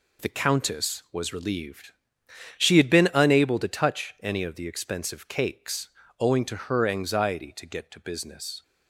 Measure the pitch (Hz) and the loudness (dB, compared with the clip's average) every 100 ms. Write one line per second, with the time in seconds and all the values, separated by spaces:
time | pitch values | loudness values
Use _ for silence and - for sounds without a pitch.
0 | _ _ - - 139 139 - 76 - - | _ _ -10 -2 0 2 0 -6 -8 -8
1 | _ 87 85 90 92 92 76 - - _ | _ -8 -8 -6 -4 -4 -6 -14 -20 _
2 | _ _ _ - - - - 175 131 170 | _ _ _ -20 -20 -2 6 6 8 6
3 | 180 139 147 139 139 120 101 - 151 - | 6 6 6 6 4 0 -2 0 -2 -2
4 | - _ 104 98 87 78 85 - - 90 | -12 _ -6 -4 -6 -8 -10 -10 -8 -8
5 | 85 80 - - 113 - - - - _ | -8 -12 -8 -4 -4 -4 -10 -10 -12 _
6 | _ _ 117 131 120 107 - 127 110 98 | _ _ 2 2 -2 -8 -4 0 0 -2
7 | 92 107 104 87 71 - 82 85 - 76 | -2 -2 -2 -2 -10 -16 -12 -12 -12 -16
8 | 90 82 76 73 - - _ _ | -12 -10 -12 -14 -14 -14 _ _